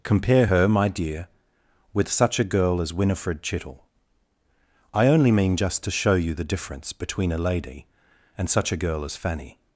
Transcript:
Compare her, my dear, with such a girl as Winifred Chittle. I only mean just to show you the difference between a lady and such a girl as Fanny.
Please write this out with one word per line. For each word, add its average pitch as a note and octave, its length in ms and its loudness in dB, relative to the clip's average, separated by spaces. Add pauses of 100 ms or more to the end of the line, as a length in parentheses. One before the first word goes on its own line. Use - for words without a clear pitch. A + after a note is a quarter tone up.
Compare A#2 440 2
her, F#2 220 4
my G2+ 200 2
dear, E2+ 400 -6 (640)
with G2+ 180 0
such - 300 0
a A2 60 0
girl F2+ 340 0
as E2 140 -4
Winifred F#2 480 -2
Chittle. - 440 -10 (1080)
I A2+ 140 4
only D3 220 6
mean F#2+ 280 4
just - 260 -2
to G2 80 -4
show G#2 220 2
you E2+ 200 0
the D#2+ 180 -6
difference - 420 -8
between F2 400 -4
a E2 40 -4
lady E2+ 480 -4 (520)
and F#2 100 -2
such - 240 0
a F#2 60 -2
girl D#2+ 260 -2
as D2 140 -10
Fanny. D2+ 420 -8 (160)